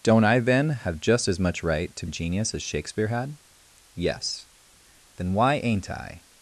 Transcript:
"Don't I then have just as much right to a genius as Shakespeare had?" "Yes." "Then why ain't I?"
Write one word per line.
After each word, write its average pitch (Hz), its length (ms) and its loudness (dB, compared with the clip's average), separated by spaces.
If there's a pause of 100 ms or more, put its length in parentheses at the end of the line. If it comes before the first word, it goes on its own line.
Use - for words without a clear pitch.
"Don't 113 200 6
I 113 160 6
then 127 300 2
have 92 300 -4
just 117 280 2
as 92 120 0
much 90 240 0
right 82 320 -2
to - 100 -10
a 87 40 -6
genius 87 460 -4
as 76 80 -6
Shakespeare - 460 -4
had?" 131 280 -6 (580)
"Yes." - 520 -4 (720)
"Then 90 160 -2
why 123 220 4
ain't 113 360 -2
I?" - 320 -12 (180)